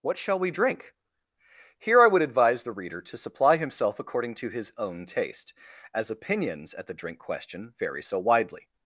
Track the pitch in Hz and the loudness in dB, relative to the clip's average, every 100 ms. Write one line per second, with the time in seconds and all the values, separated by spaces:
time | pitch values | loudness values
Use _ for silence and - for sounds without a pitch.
0 | 139 190 - 190 185 156 247 - - _ | -2 -4 -2 0 0 0 0 -2 -12 _
1 | _ _ _ _ _ - - _ - 240 | _ _ _ _ _ -20 -20 _ 4 8
2 | 233 185 147 120 120 123 120 101 90 85 | 8 6 4 4 4 4 -4 -8 -8 -10
3 | - - 113 - 135 160 147 - 107 - | -10 -8 -8 2 4 4 0 0 0 -2
4 | - 123 120 113 120 117 110 - 104 87 | -4 -4 -4 -6 -6 -6 -8 -6 -6 -6
5 | 87 - 78 - - _ - - - - | -6 -4 -4 -6 -14 _ -20 -20 -8 -6
6 | 110 110 - 208 151 78 76 - - 85 | -4 -8 -4 -2 -2 -6 -10 -12 -12 -10
7 | 82 82 - 78 - 90 113 _ 85 69 | -10 -10 -8 -8 -8 -14 -14 _ -6 -6
8 | - 95 98 117 110 85 _ _ | -4 -2 4 2 2 -8 _ _